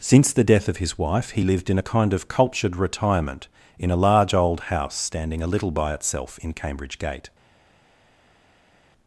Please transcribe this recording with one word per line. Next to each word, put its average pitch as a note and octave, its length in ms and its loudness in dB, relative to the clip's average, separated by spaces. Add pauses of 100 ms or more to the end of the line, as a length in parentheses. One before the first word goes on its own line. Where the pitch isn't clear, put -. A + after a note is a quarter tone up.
Since C#3 300 6
the B2+ 100 4
death G#2 240 4
of F2+ 100 -4
his F2+ 200 -6
wife F#2 320 -2
he G#2 140 -2
lived F#2 260 0
in F#2+ 100 2
a F#2+ 140 -2
kind G#2+ 240 2
of F#2 140 -4
cultured A#2+ 480 0
retirement F2 720 -2 (320)
in F2+ 100 -2
a F2+ 60 2
large G2+ 400 4
old F2 340 0
house D2 260 -4
standing D#2+ 460 -6
a E2 60 -4
little F#2+ 240 -2
by D2+ 200 -2
itself - 500 -8
in E2 100 -8
Cambridge C#2+ 460 -10
Gate. C#2+ 320 -8 (1800)